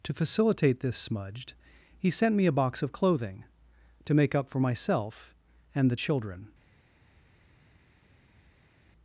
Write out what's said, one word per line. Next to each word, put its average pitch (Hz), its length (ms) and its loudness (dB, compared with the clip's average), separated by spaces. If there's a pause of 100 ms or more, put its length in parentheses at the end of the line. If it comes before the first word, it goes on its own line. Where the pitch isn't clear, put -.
To 147 100 -6
facilitate 160 640 2
this 127 180 -4
smudged, 104 560 -8 (440)
he 185 120 0
sent 226 260 0
me 190 120 4
a 165 40 4
box 131 300 0
of 143 100 -4
clothing, 117 520 -2 (600)
to 147 100 2
make 147 180 4
up 139 160 -2
for 135 100 -4
myself 123 760 -2 (400)
and 131 160 4
the 123 40 0
children. 107 560 -4 (2500)